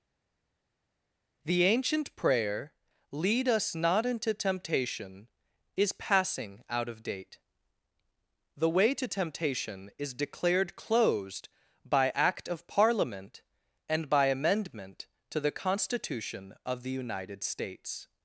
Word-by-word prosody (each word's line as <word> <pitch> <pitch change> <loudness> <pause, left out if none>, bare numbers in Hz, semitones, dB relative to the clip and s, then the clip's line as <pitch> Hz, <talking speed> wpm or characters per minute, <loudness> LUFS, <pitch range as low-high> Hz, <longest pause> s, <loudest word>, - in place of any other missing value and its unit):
The 175 +2 +4
ancient 260 - +3
prayer 115 +2 +1 0.4
"Lead 210 - +1
us 220 -7 +3
not 170 +8 +2
into 230 -3 0
temptation" 130 - -2 0.5
is 200 0 +3
passing 125 - 0
out 120 0 -1
of 115 -2 -9
date. 95 -3 -8 1.2
The 165 +3 +2
way 195 +10 +5
to 255 -3 -3
temptation 135 - -3
is 145 -3 -4
declared 175 +6 0
closed 105 - +1 0.4
by 135 -2 +3
Act 185 - +1
of 175 -1 -6
Parliament 195 - +1 0.5
and 155 0 0
by 140 -1 +5
amendment 135 - -1 0.2
to 155 - -1
the 150 0 +2
constitution 185 - -2
of 125 -1 -3
the 130 0 -4
United 100 -4 -7
States. - - -5
155 Hz, 110 wpm, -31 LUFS, 120-195 Hz, 1.2 s, way